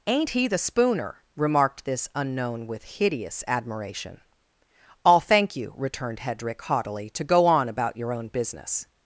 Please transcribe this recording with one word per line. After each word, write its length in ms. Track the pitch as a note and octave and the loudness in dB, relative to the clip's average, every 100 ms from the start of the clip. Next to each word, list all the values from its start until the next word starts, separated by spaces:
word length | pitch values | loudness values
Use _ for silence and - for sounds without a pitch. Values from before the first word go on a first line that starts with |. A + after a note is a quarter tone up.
| - | 0
"Ain't 240 | C4+ D#4+ | 0 0
he 160 | B3 B3 | 0 0
the 100 | G#3 | 0
spooner!" 640 | - - B3 G3+ G2+ - _ | 0 2 2 2 -4 -10 _
remarked 500 | - D3+ D3 C#3 - | -2 2 4 2 0
this 220 | - B2+ - | -6 -4 -4
unknown 520 | D3 C3+ C3 B2 A#2 A2+ | -6 -4 -4 -4 -6 -8
with 160 | A2 | -10
hideous 600 | - - G3+ C#3+ G2+ - - | -12 -2 -2 0 -8 -10 -4
admiration. 720 | B2 A#2 A2 G2+ G2 F#2 - _ _ _ _ _ _ _ _ | -4 -2 -8 -8 -10 -12 -16 _ _ _ _ _ _ _ _
"I'll 140 | F3 F3 | 6 6
thank 360 | - G#3+ G3+ | 6 4 4
you," 180 | C#3 G#2 - | -4 -10 -6
returned 420 | C3+ - B2+ A2 | -6 -4 -8 -6
Hedrick 420 | B2+ A2 A#2 A2+ | -8 -6 -6 -8
haughtily, 480 | - C3+ G#2+ G#2 G#2+ | -2 -2 0 -8 -8
"to 120 | - | -8
go 220 | D3 F3 | 2 6
on 240 | F3 D#3+ A#2+ | 6 4 2
about 280 | A#2 A#2+ A2 | -2 -4 -4
your 140 | A#2 | -6
own 160 | A#2+ A2+ | -4 -4
business." 600 | B2 A#2 D#2 - - - _ | -4 -4 -8 -8 -8 -8 _